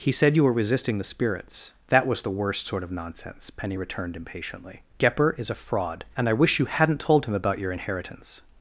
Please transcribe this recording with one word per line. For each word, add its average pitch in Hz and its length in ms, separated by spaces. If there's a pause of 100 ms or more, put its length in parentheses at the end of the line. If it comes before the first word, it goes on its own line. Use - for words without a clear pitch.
"He 139 80
said 147 240
you 156 80
were 135 80
resisting 113 460
the 95 60
spirits." - 680 (160)
"That 131 180
was 123 160
the 110 80
worst 98 360
sort 92 180
of 87 60
nonsense," 85 600
Penny 98 260
returned 90 400
impatiently. 90 680 (140)
"Gepper 147 420
is 117 100
a 117 60
fraud, 87 500 (100)
and 120 140
I 110 60
wish 143 240
you 135 80
hadn't 156 340
told 151 240
him 113 80
about 98 260
your 92 140
inheritance." - 720 (180)